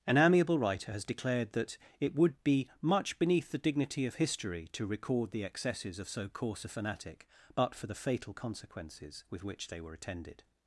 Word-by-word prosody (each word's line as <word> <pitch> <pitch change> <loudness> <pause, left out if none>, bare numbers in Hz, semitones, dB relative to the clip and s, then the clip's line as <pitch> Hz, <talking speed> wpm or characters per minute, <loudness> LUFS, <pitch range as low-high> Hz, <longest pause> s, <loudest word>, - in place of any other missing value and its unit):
An 125 - +6
amiable 170 +1 +9
writer 105 -4 0
has 105 -1 -5
declared 120 -1 -1
that 115 0 -2 0.2
"it 140 - 0
would 160 -1 +5
be 135 -3 +3
much 195 +6 +2
beneath 170 -1 +3
the 150 - -1
dignity 145 -3 +1
of 120 - -4
history 90 - -1
to 110 - -4
record 110 +3 -1
the 110 -3 -3
excesses 95 - -4
of - - -8
so 100 - -5
coarse 110 -4 -5
a - - -9
fanatic - - -7 0.3
but - - +3
for - - -9
the - - -7
fatal - - -2
consequences 75 -1 -10
with 95 -1 -9
which 100 -2 -7
they 85 - -9
were 80 -1 -12
attended." 85 0 -10
120 Hz, 190 wpm, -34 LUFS, 100-150 Hz, 0.3 s, amiable